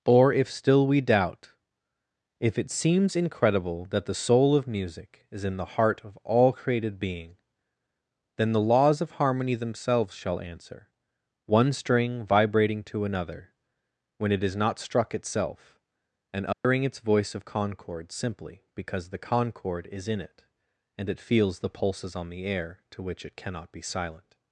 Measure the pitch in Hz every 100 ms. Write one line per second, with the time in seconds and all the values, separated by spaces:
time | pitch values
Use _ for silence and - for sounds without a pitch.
0 | - 123 135 127 131 - - 135 135 143
1 | 123 107 87 - - _ _ _ _ _
2 | _ _ _ _ 117 120 135 - 160 180
3 | 196 170 175 - 110 101 87 85 90 107
4 | - 92 - 123 139 147 123 104 92 82
5 | - _ _ 107 98 92 87 - 110 104
6 | 104 98 - 113 127 120 - 120 110 98
7 | 98 87 82 87 _ _ _ _ _ _
8 | _ _ _ - 110 110 107 123 143 147
9 | 165 - 143 131 127 117 117 107 - 120
10 | 101 - 95 90 90 82 - - _ _
11 | _ _ _ _ - 107 135 135 - 120
12 | 120 123 104 101 107 110 107 107 - 110
13 | 101 95 87 80 - _ _ _ _ _
14 | _ _ 104 101 98 101 107 - - 127
15 | - 104 - 110 82 71 _ _ _ _
16 | _ _ _ 98 98 98 123 127 135 -
17 | 110 107 101 104 - 107 101 98 - 82
18 | 82 - 123 107 78 87 _ - 95 95
19 | 90 98 - 120 120 - 95 87 - 98
20 | 95 107 80 _ _ _ _ _ _ -
21 | 98 92 - 117 101 90 - - 101 -
22 | 92 90 87 87 95 95 82 - _ -
23 | 92 85 - - 101 90 80 85 - 92
24 | 87 82 _ _ _